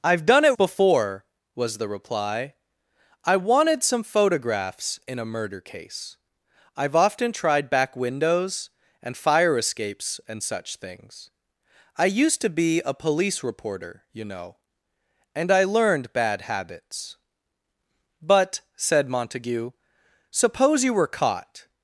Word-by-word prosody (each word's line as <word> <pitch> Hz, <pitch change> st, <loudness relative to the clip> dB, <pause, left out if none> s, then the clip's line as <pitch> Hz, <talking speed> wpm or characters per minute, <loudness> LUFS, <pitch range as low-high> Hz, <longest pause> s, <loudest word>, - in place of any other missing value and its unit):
"I've 175 Hz, -2 st, +2 dB
done 280 Hz, +6 st, +7 dB
it 275 Hz, -4 st, +6 dB
before," 180 Hz, -, +2 dB, 0.3 s
was 115 Hz, -3 st, -4 dB
the -, -, -5 dB
reply. 105 Hz, +5 st, -6 dB, 0.7 s
"I 185 Hz, +3 st, +4 dB
wanted 255 Hz, +9 st, +3 dB
some 245 Hz, -3 st, +3 dB
photographs 165 Hz, -, -1 dB
in 130 Hz, -2 st, -8 dB
a 115 Hz, -, -6 dB
murder 110 Hz, -4 st, -8 dB
case. -, -, -13 dB, 0.6 s
I've 140 Hz, +3 st, -3 dB
often 210 Hz, +7 st, +3 dB
tried 145 Hz, -, 0 dB
back 130 Hz, 0 st, +1 dB
windows, 160 Hz, +9 st, -2 dB, 0.3 s
and 125 Hz, +1 st, -10 dB
fire 160 Hz, +1 st, +3 dB
escapes, 105 Hz, -3 st, -3 dB
and 110 Hz, -1 st, -11 dB
such -, -, -6 dB
things. 90 Hz, -2 st, -17 dB, 0.7 s
I -, -, +3 dB
used 295 Hz, +11 st, +2 dB
to 225 Hz, -, +1 dB
be 165 Hz, 0 st, +1 dB
a 135 Hz, -, -4 dB
police 170 Hz, +6 st, -1 dB
reporter, -, -, -9 dB
you 110 Hz, -1 st, -12 dB
know, 90 Hz, -3 st, -13 dB, 0.8 s
and 170 Hz, +5 st, -1 dB
I 190 Hz, 0 st, +6 dB
learned 200 Hz, -, +1 dB
bad 110 Hz, -4 st, -1 dB
habits." -, -, -9 dB, 1.0 s
"But," 190 Hz, +2 st, +3 dB
said 145 Hz, -4 st, +2 dB
Montague, 120 Hz, -1 st, -5 dB, 0.6 s
"suppose 265 Hz, +4 st, +3 dB
you 255 Hz, -2 st, +2 dB
were -, -, +2 dB
caught?" -, -, -4 dB
155 Hz, 130 wpm, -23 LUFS, 115-195 Hz, 1.0 s, done